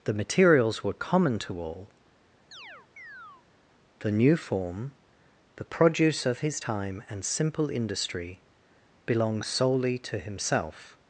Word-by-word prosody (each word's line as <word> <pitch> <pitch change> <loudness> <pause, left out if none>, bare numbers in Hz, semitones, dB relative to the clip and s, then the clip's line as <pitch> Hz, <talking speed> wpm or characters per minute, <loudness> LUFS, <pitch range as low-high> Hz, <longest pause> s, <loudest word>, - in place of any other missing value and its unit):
The - - -1
materials 125 - +4
were 100 -1 -4
common 175 - +2
to 95 -3 -8
all, 85 +4 -11 2.1
the 105 - -2
new 125 +10 +5
form, 100 - -6 0.6
the - - -11
produce 160 -3 +3
of 125 -1 -1
his 150 -1 -3
time 100 -1 -6
and 100 -3 -10
simple 155 +1 -1
industry, 95 -7 -5 0.6
belongs 110 -2 -1
solely 125 -1 +1
to 115 -3 -7
himself. 100 -2 -4
115 Hz, 115 wpm, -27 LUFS, 100-145 Hz, 2.1 s, new